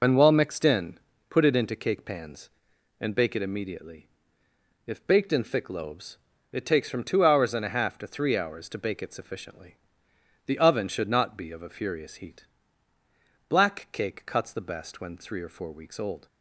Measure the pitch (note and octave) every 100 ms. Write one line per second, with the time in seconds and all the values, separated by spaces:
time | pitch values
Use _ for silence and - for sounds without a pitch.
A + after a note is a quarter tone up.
0 | B2 C3 D3+ D#3 D3 - D3+ A2+ E2+ -
1 | _ _ _ D#3+ D3+ B2 A2 A2 B2 G#2
2 | - F#2 D#2 C#2+ - _ _ _ _ _
3 | G#2+ G#2 A#2+ A2 G2 G2+ F#2+ F2 D#2+ D#2+
4 | _ _ _ _ _ _ _ _ - G#2+
5 | - G3 F#3+ C#3+ A2 B2+ - F2+ D#2 E2+
6 | - - _ _ _ - - D3+ - B2
7 | A#2 F#3 E3+ D3 A#2+ A#2 G#2+ A#2+ A2 -
8 | G#2 - C#3+ G#2+ E2 D#2+ - G#2+ A2 G2+
9 | F#2 - - F#2+ - - F2+ _ _ _
10 | _ _ _ _ - C#3 E3 C3 G2 -
11 | G#2 B2 A2+ A2 E2 E2 E2+ - G2+ E2
12 | D2+ - F2 - _ _ _ _ _ _
13 | _ _ _ _ _ E3+ G3 - - -
14 | G2 - - A#2+ - - F2+ E2 - -
15 | F2+ F2 - G2 E2+ - E2+ D#2 D#2+ -
16 | G#2 D#2+ _ _